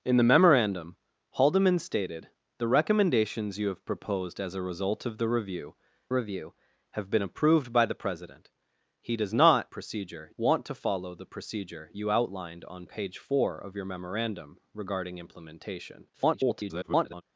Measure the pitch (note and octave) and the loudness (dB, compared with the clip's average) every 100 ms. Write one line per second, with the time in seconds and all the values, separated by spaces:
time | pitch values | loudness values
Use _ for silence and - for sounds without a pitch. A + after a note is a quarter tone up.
0 | C3+ B2 A#2 D3 F#3 C3+ G#2+ F2+ E2 F2 | 4 6 8 8 8 8 4 -2 -6 -16
1 | _ _ _ - C#3 F3+ G3 F3 - G#2+ | _ _ _ 2 4 6 4 2 0 -2
2 | F#2 E2 - _ _ _ A#2 C3 D#3 G#3+ | -2 -6 -12 _ _ _ 4 4 4 2
3 | G3 B2 G#2+ - G#2 F#2+ G2+ F#2 - G2 | 4 4 2 -2 -6 -2 -2 -4 -6 -6
4 | - G2 F2+ - F#2+ F#2 F#2 F2 G2 G#2+ | -2 -2 -2 -6 -6 -4 -6 -2 -2 -2
5 | B2 A2 A2+ A#2+ G2 F2 D2 _ _ _ | -4 -2 0 0 -2 -8 -8 _ _ _
6 | _ B2+ G#2+ F#2+ D#2+ _ _ _ _ - | _ -4 -2 -6 -8 _ _ _ _ -8
7 | G2 G#2+ G2 - D3+ D#3+ B2 A#2+ A2+ G2+ | 0 0 0 0 4 4 2 0 2 0
8 | G#2 E2+ F2 C#2 _ _ _ _ _ _ | -4 -6 -10 -18 _ _ _ _ _ _
9 | - A2+ G2+ A2+ C3+ B2+ - - - G#2+ | -6 -2 0 4 6 4 -2 -12 -8 -8
10 | F#2+ E2 D#2 - A#2 D#3 - C#3 A2+ G2 | -8 -12 -16 -4 0 0 -2 -6 -2 -2
11 | F#2 F2 F#2 E2+ - G#2+ F#2 E2 D#2 G2+ | -6 -12 -12 -12 -8 -8 -8 -12 -14 -6
12 | G#2 A2 A2 F#2+ F2 E2+ - F2+ F2+ - | 0 0 0 -6 -10 -12 -14 -14 -12 -8
13 | G2 - - C#3 G#2+ D#2+ G2+ G2 F#2+ F2+ | -8 -8 -2 0 0 -2 -10 -8 -6 -8
14 | F2+ G#2 A#2 F#2 D2 D2 _ G#2 G2 F#2+ | -6 -4 -4 -6 -12 -20 _ -12 -6 -4
15 | F2+ F2+ E2+ F2 D#2+ D#2+ - F2+ - - | -4 -10 -14 -16 -16 -14 -10 -10 -12 -18
16 | - _ D3 C3 C3 - G2+ E2 - D#3 | -20 _ -2 2 -2 -2 -6 -6 0 0
17 | - F2 _ | 0 -10 _